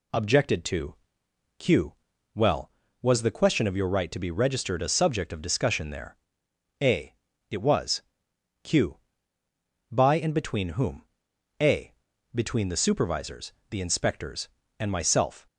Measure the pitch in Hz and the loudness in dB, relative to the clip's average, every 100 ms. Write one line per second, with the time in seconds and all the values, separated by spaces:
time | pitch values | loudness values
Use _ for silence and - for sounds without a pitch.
0 | _ 117 104 139 - 98 - 90 71 - | _ -4 4 2 4 -2 -2 -4 -6 -12
1 | _ _ _ _ _ _ - 139 73 _ | _ _ _ _ _ _ 4 4 2 _
2 | _ _ _ 104 107 71 - _ _ _ | _ _ _ 2 2 2 -6 _ _ _
3 | 123 123 113 - 196 - 107 92 95 98 | 2 2 2 2 2 2 0 0 0 0
4 | 85 95 90 85 131 135 - 87 85 - | -2 -4 -4 0 0 0 -4 -4 -2 0
5 | 175 107 82 82 78 - 127 - 78 71 | 0 0 -4 -6 -6 -2 -2 -2 -6 -10
6 | - _ _ _ _ _ _ _ 135 90 | -12 _ _ _ _ _ _ _ 2 2
7 | 65 _ _ _ _ 104 120 117 64 - | -4 _ _ _ _ -2 0 0 0 -6
8 | _ _ _ _ _ _ - 156 87 - | _ _ _ _ _ _ 2 2 2 -2
9 | _ _ _ _ _ _ _ _ _ 117 | _ _ _ _ _ _ _ _ _ 2
10 | 131 156 156 151 - 110 90 87 107 65 | 4 4 0 -2 -2 -4 -2 -2 -4 -4
11 | _ _ _ _ _ _ 147 92 - _ | _ _ _ _ _ _ 2 2 -4 _
12 | _ _ _ 117 110 117 95 85 - 208 | _ _ _ -4 -2 -2 -2 0 0 0
13 | 101 78 - 62 - _ _ 104 90 - | 0 -2 -6 -12 -16 _ _ -6 -4 0
14 | 113 - 78 58 - _ _ _ 104 90 | -2 -2 -12 -10 -14 _ _ _ -4 -2
15 | 80 143 73 - _ | 0 0 0 -6 _